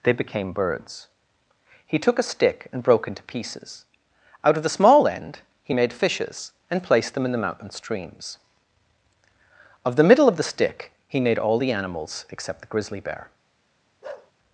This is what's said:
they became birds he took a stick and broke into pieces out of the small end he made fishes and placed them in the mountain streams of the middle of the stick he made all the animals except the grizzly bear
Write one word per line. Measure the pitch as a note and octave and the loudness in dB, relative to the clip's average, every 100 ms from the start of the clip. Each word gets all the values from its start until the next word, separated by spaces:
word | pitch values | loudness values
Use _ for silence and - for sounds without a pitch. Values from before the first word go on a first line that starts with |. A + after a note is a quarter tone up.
they | - | 2
became | A#2+ C3 A2 F#2+ | 0 -2 -4 -6
birds | F2+ F#2 C2+ - - - _ _ _ _ _ _ - | -2 -2 -4 -10 -20 -20 _ _ _ _ _ _ -20
he | _ D#3 | _ -2
took | - A#3+ | 0 0
a | |
stick | - - A2 - - | -4 0 0 0 -10
and | C3 | -4
broke | A#2+ A2+ - | 2 2 2
into | G2+ | -12
pieces | - B2 - - - - _ _ _ _ _ _ | -10 -10 -10 -14 -16 -20 _ _ _ _ _ _
out | D3+ D#3 | 0 0
of | |
the | D#3 | -2
small | - G3+ D4 B2 | 4 6 6 4
end | - D#2+ - _ _ | -2 -12 -16 _ _
he | - | -4
made | B2+ A#2+ | 0 0
fishes | - - - G2 - - _ _ | 0 -2 -2 -6 -8 -18 _ _
and | F3+ | -6
placed | F3+ A#2 - | 2 2 2
them | C#3 B2+ | -4 -4
in | |
the | A#2+ | -2
mountain | F#2+ - G2+ | -4 -6 -14
streams | - - G#2+ D#2+ - - - _ _ _ _ _ _ _ _ _ _ _ _ - _ | -16 -8 -8 -8 -16 -18 -18 _ _ _ _ _ _ _ _ _ _ _ _ -20 _
of | - B2 | -2 4
the | |
middle | D#3+ C4+ C#4 | 8 8 8
of | E3 | 4
the | |
stick | - - G2+ - - _ _ | -6 0 -2 -2 -20 _ _
he | C3+ | 0
made | B2 G#2+ | 0 0
all | G#2+ A2+ | 0 0
the | C3 | 0
animals | G#2 F#2+ E2+ D#2 - - | -2 -4 -8 -10 -12 -14
except | - - E2 | -14 -12 -12
the | - | -6
grizzly | A2 G#2 G2+ | -6 -6 -10
bear | D#2 - - _ _ _ _ _ _ _ - - _ _ _ | -10 -10 -16 _ _ _ _ _ _ _ -16 -16 _ _ _